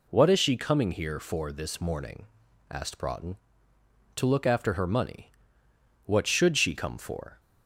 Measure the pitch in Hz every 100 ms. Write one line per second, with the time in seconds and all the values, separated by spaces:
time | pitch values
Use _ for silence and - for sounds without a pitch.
0 | _ 107 160 196 - 123 - 151 104 82
1 | 78 76 - 82 73 73 78 - 85 78
2 | 65 - - _ _ _ _ 67 - -
3 | 69 60 85 95 _ _ _ _ _ _
4 | _ - 127 135 131 120 113 92 90 117
5 | 95 - - _ _ _ _ _ _ _
6 | - 104 92 - 175 147 - 78 76 60
7 | - - - - _ _